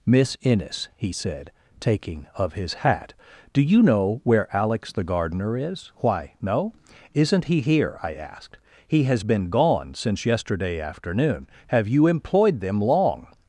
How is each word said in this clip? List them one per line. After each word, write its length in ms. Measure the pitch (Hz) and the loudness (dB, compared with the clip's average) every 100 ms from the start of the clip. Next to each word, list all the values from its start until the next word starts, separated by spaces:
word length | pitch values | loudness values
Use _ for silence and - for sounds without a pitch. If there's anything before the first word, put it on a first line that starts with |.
"Miss 300 | - 127 135 - | 4 4 2 -2
Innes," 480 | 131 110 - - - | 0 0 -2 -10 -12
he 160 | _ 98 | _ -8
said, 420 | 87 98 71 - _ _ - | -6 -8 -8 -14 _ _ -4
taking 480 | 123 104 - 78 73 | -2 0 -4 -12 -12
of 180 | - 92 | -6 -4
his 220 | 90 90 | -4 -8
hat, 380 | - 147 110 - - - - _ | 0 0 0 -4 -20 -20 -20 _
"do 80 | 139 | 0
you 220 | 143 220 | 4 6
know 380 | 208 107 95 117 | 6 4 2 0
where 240 | 120 113 - | 2 2 2
Alex, 380 | 98 110 113 - | -2 0 -2 -4
the 100 | - | -6
gardener, 540 | 85 87 82 90 101 120 | -2 -2 -2 -2 -4 -4
is?" 340 | 156 190 - _ | -6 -10 -14 _
"Why, 360 | 120 92 71 _ | -2 0 -6 _
no. 320 | 98 117 208 - _ - - | -2 -2 -4 -10 _ -20 -6
Isn't 320 | 143 151 190 | -2 2 2
he 160 | - 170 | 2 -2
here?" 380 | 123 156 98 - | 2 2 2 -4
I 120 | 87 | -10
asked. 440 | 76 76 - - - _ - _ | -10 -14 -16 -20 -20 _ -20 _
"He 160 | 156 | 0
has 180 | 135 123 | 2 0
been 300 | 104 107 90 | 0 0 0
gone 460 | 113 165 107 67 | 0 2 0 -4
since 300 | - 120 101 | -6 -4 -2
yesterday 540 | 117 117 - 98 92 85 | -2 -2 -2 -4 -4 -6
afternoon. 680 | 76 - 87 95 156 80 69 - - | -8 -10 -6 -2 0 -2 -10 -20 -2
Have 200 | 123 104 | -2 2
you 200 | 139 160 | 2 2
employed 540 | 165 - 190 214 135 | 2 0 2 2 0
them 200 | 92 104 | -2 -2
long?" 460 | 107 165 165 64 - _ | 2 2 0 -4 -14 _